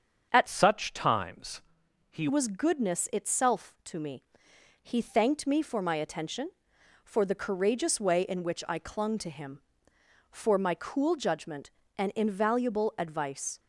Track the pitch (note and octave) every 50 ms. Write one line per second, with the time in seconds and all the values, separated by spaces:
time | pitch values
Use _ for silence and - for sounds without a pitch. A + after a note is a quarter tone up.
0 | _ _ _ _ _ _ - B3 - - - - F#3 G3+ G#3+ - - - - -
1 | - D3 A#2 G#2 F2+ E2+ - - - - - - _ _ _ _ _ _ _ _
2 | _ _ _ - D#3+ G3+ C4 D4 C4 A3+ F#3+ F#3+ C#4 D#4+ F4 C#4+ A3+ F#3 F3 -
3 | - - - G3+ _ - - - C4 B3+ A3+ F3 - - _ _ _ - - E3
4 | D3+ D3 C3+ - _ _ _ _ _ _ - - - _ _ _ _ - - A#3+
5 | G#3+ - - A#3 G#3+ B3+ D4+ - - C#4 C#4 D#4 D4+ - - G#3+ F#3 E3+ D#3+ D3+
6 | D#3 - - E3 D#3 D#3+ - - C#4 F#4 _ _ _ _ _ _ _ - _ _
7 | _ - - A#3 G3+ F#3 F#3+ - - - G3 F3+ F#3+ G#3 B3 A#3 E4+ E4 - -
8 | G#3+ F#3 E3+ F3+ F#3 - F#3+ F3+ F3 F3 E3+ - - - E3+ D#3+ _ - - G#3+
9 | G#3+ G#3+ A3 G3+ - E3+ C#3+ D3 D3 C3+ C#3 D3 _ _ _ _ _ _ _ _
10 | _ _ _ _ _ _ - - - A3+ G3+ F#3+ G3 F3+ E3+ - - - - C#4
11 | C#4 D#4 F4 C#4+ - G3+ D#3+ D3+ - E3+ D3+ C#3+ - - _ _ _ _ _ -
12 | G3 G3+ - A3 G#3+ A3 F#3+ F#3 G#3+ G#3+ A#3 B3+ B3 B3 G3+ G#3+ G#3+ A3 G#3+ -
13 | F3 D#3+ D3+ D#3+ D3 C#3 C#3 - - - - - _